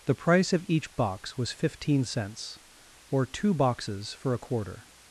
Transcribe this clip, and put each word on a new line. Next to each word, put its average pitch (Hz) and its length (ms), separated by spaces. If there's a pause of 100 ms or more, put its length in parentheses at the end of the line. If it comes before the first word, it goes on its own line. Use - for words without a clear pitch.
The 131 100
price 180 360
of 175 160
each 160 280
box 98 420
was 120 140
fifteen 147 520
cents, 107 540 (540)
or 135 140
two - 280
boxes 117 600
for 131 200
a 117 60
quarter. 101 480 (220)